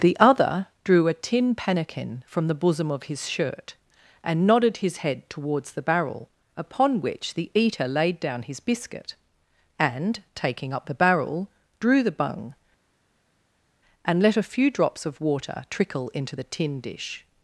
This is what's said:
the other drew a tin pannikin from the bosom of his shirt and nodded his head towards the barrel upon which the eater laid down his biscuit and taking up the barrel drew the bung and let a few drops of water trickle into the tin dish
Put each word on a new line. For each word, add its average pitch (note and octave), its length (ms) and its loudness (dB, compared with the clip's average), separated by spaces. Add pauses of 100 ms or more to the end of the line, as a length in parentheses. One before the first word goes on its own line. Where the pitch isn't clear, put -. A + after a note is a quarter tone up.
the F3 180 4
other F#3+ 460 6 (180)
drew F3 240 6
a E3 60 2
tin B3 400 0
pannikin C3+ 720 -4
from D#3+ 220 -2
the D#3+ 80 0
bosom D#3+ 340 2
of C#3 140 -4
his - 260 -8
shirt - 460 -6 (480)
and E3+ 240 2
nodded A#3 300 4
his F3 200 -4
head C3+ 320 -4
towards D3 440 -6
the D3+ 100 -6
barrel D#3+ 440 -2 (300)
upon B3+ 440 0
which - 340 -6
the E3+ 180 -6
eater F#3+ 340 2
laid D#3 320 0
down B2+ 220 -4
his C3 180 -10
biscuit - 540 -6 (640)
and D#3+ 460 -2 (100)
taking C3+ 400 -6
up C3 140 -8
the C#3+ 80 -8
barrel F3+ 560 0 (300)
drew C4 220 4
the G3 140 -2
bung C3 380 -4 (1500)
and F3 180 2
let G#3 140 4
a G#3+ 80 2
few C4+ 260 0
drops - 360 -2
of D3+ 160 -8
water C#3+ 480 -4
trickle C3+ 400 -2
into C#3 260 -6
the C3 100 -8
tin C#3+ 380 -4
dish - 460 -12 (180)